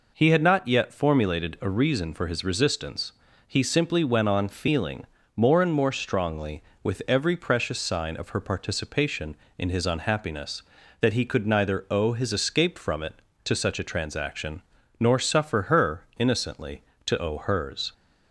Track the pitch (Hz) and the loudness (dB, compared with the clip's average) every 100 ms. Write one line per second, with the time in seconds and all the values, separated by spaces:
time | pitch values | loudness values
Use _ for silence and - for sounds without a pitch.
0 | _ - 156 160 165 190 - 123 - - | _ 2 4 6 4 4 4 2 2 0
1 | 143 143 98 85 85 - 101 98 151 123 | 4 4 4 0 -4 -4 -4 0 2 0
2 | 80 78 85 82 95 90 143 - 71 - | -2 -4 -4 -2 -2 0 0 0 -8 -8
3 | - _ _ _ _ 139 123 165 170 170 | -10 _ _ _ _ 0 2 2 2 0
4 | 147 117 107 101 101 - 151 147 78 64 | 2 2 4 2 0 -2 0 0 0 -6
5 | - _ _ - 117 170 180 151 135 131 | -14 _ _ 2 4 4 4 2 0 -2
6 | - 98 87 78 76 76 - _ - 92 | -2 0 0 -4 -8 -10 -14 _ -4 -4
7 | - 131 160 175 - 120 - 123 - 87 | 0 0 2 -4 0 0 0 -6 -4 -2
8 | 80 80 - 104 - 92 - - - - | -2 -6 -6 -6 -4 -4 -4 -6 -4 -2
9 | 147 - 78 - _ - 90 92 87 82 | -2 -4 -8 -10 _ -6 -2 0 -2 -2
10 | 110 107 85 76 71 - _ - - _ | -2 -2 -4 -8 -10 -12 _ -20 -20 _
11 | 147 113 120 123 104 107 101 95 - 101 | 2 2 0 0 2 2 2 -2 -2 0
12 | 110 117 123 101 - - 175 - - 78 | 0 0 -4 -2 -2 0 0 -2 -6 -4
13 | 78 - _ _ - 113 98 - 87 90 | -6 -12 _ _ -4 0 0 -4 -6 -4
14 | 78 78 71 - 78 80 _ _ _ _ | -4 -6 -8 -8 -8 -10 _ _ _ _
15 | 117 127 - 156 147 110 92 160 90 78 | 2 2 2 0 2 -2 2 2 2 -4
16 | _ - 123 117 87 - 71 73 _ _ | _ -2 0 0 -4 -10 -12 -12 _ _
17 | - - 82 76 - 98 69 - - _ | -4 -2 -2 -4 -2 -2 -2 -8 -10 _
18 | _ _ _ | _ _ _